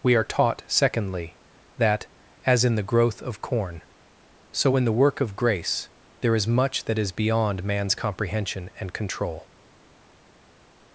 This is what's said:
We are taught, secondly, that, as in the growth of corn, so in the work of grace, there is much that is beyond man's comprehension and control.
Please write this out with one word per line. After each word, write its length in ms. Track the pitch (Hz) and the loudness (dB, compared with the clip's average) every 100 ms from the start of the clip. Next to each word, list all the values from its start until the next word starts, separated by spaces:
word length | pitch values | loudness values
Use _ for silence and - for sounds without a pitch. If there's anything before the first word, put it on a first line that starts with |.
We 120 | 127 | 4
are 80 | 120 | 4
taught, 400 | 110 - 123 - - | 2 2 0 0 -4
secondly, 680 | - 135 117 98 92 82 - - - - - | 0 2 0 -2 -4 -8 -14 -20 -20 -20 0
that, 300 | 110 107 - - - _ | 0 0 -6 -20 -20 _
as 200 | - 123 | 2 4
in 100 | 120 | 4
the 80 | 110 | 2
growth 380 | 101 117 117 - | 2 2 2 0
of 200 | - 110 | -10 -10
corn, 420 | - 120 92 85 - - _ _ _ - _ | -4 -4 -4 -8 -16 -20 _ _ _ -20 _
so 240 | - 139 | 0 2
in 100 | 131 | 2
the 60 | 123 | 2
work 300 | 110 139 - | 4 2 2
of 140 | 117 | -4
grace, 540 | 98 120 95 80 - - _ - - | 0 0 0 -4 -8 -10 _ -20 -2
there 140 | 117 | 0
is 120 | 113 104 | 2 2
much 380 | 120 131 - | 2 0 -2
that 140 | - 110 | -4 -2
is 120 | 101 | -2
beyond 520 | - 107 113 107 95 | 0 0 2 0 -2
man's 320 | 98 101 101 | -2 -2 -2
comprehension 760 | - 110 95 98 107 104 95 90 - | -2 -4 -4 -4 -2 -4 -6 -10 -8
and 140 | 95 | -8
control. 560 | - 104 - 95 80 - - - - _ - _ _ - - _ _ _ _ - | -6 -6 -4 -6 -6 -14 -20 -20 -20 _ -20 _ _ -20 -20 _ _ _ _ -20